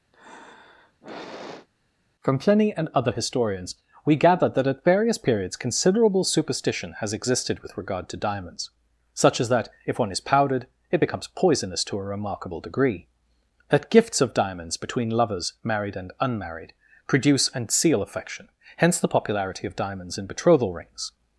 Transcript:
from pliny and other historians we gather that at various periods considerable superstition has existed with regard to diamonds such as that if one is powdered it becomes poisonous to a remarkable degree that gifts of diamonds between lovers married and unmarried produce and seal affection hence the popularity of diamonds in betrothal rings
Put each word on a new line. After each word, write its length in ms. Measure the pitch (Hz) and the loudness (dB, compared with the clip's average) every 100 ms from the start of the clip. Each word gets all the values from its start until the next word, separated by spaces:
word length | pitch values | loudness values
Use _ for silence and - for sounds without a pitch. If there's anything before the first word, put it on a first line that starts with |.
| _ _ - - - - - _ _ _ - - - - - - _ _ _ _ _ _ | _ _ -20 -20 -20 -20 -20 _ _ _ -18 -16 -14 -14 -14 -16 _ _ _ _ _ _
from 200 | - 135 | -2 0
pliny 340 | - 208 214 | 4 4 2
and 140 | 180 160 | 0 -2
other 180 | - 123 | 0 0
historians 640 | 110 - 131 113 95 92 - _ _ | -2 -4 -2 -2 -2 -10 -16 _ _
we 120 | - 151 | 0 6
gather 320 | 165 180 123 | 6 6 2
that 180 | 135 131 | 2 0
at 180 | 135 | 2
various 340 | 175 190 233 214 | 4 4 2 0
periods 380 | - 107 104 - | 0 0 -2 -6
considerable 680 | 123 - 185 202 226 190 | -4 2 2 4 4 2
superstition 720 | 180 - - - - - 87 - | 0 0 -2 -2 -2 -4 -8 -8
has 120 | 104 | -6
existed 480 | 104 123 123 - 98 | -4 0 0 0 -6
with 180 | - - | -8 -12
regard 300 | 95 92 90 | -8 -8 -8
to 80 | 92 | -6
diamonds 540 | 107 101 90 82 - _ _ _ _ | -4 -6 -10 -14 -14 _ _ _ _
such 260 | - 143 - | 2 2 2
as 80 | 117 | 0
that 180 | 120 - _ - | 0 -2 _ -6
if 120 | 151 | -2
one 120 | 110 | -2
is 100 | 90 | -4
powdered 460 | - 139 139 131 - _ _ | 2 2 4 0 -6 _ _
it 120 | 170 | 0
becomes 280 | 151 95 - | 0 -2 -10
poisonous 560 | - 185 143 95 87 | 0 2 2 -2 -6
to 140 | - 101 | -6 -6
a 40 | |
remarkable 600 | 98 101 104 90 - 82 | -6 -6 -6 -8 -8 -10
degree 480 | - - 135 95 _ _ _ _ _ _ _ | -8 0 0 0 _ _ _ _ _ _ _
that 240 | 143 - | 0 6
gifts 300 | 226 220 - | 6 6 0
of 120 | 123 | 0
diamonds 440 | - 98 92 85 - | 0 -2 -4 -10 -8
between 340 | - 131 113 | -4 -4 -2
lovers 440 | 113 113 95 - _ | 0 0 -2 -6 _
married 320 | - 107 104 98 | -6 -4 -4 -8
and 160 | 92 - | -12 -4
unmarried 520 | 131 113 87 82 90 _ _ _ - | -4 -2 -6 -12 -16 _ _ _ 0
produce 400 | 139 139 139 - | 2 4 4 2
and 240 | 135 110 | -4 -2
seal 280 | - 170 117 | 2 2 2
affection 480 | 95 - - - - _ - - | 0 -8 -10 -16 -18 _ -20 2
hence 240 | 170 - | 2 2
the 80 | - | 2
popularity 580 | - - 104 95 90 104 | 0 0 -2 -4 -4 -8
of 80 | |
diamonds 420 | - 98 98 90 98 | -6 -6 -6 -10 -10
in 80 | |
betrothal 480 | 95 - - 156 104 | -8 2 6 6 4
rings 380 | 85 - - - _ _ | -4 -14 -12 -14 _ _